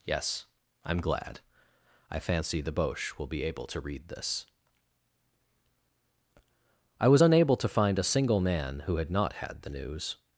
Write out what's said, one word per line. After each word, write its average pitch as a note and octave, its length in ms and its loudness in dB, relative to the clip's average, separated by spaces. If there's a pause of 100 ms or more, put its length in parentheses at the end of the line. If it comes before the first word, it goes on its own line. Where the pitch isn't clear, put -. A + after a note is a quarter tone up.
Yes, - 400 -4 (380)
I'm E2+ 160 0
glad. - 420 -2 (680)
I - 100 -4
fancy E2 420 -2
the C#2+ 100 -4
Boche D2+ 460 -2
will D2 100 -6
be C#2+ 160 -4
able C2+ 240 -6
to - 120 -6
read D2 280 -10
this." - 400 -8 (2500)
I A#2 80 4
was C#3+ 160 8
unable E3 360 6
to G#2+ 120 -2
find G2+ 280 2
a F#2+ 60 0
single A#2 380 2
man D2 400 0
who F2 160 -2
had D#2 120 -2
not F#2 240 0
had - 280 -10
the - 80 -12
news. C#2 480 -8 (220)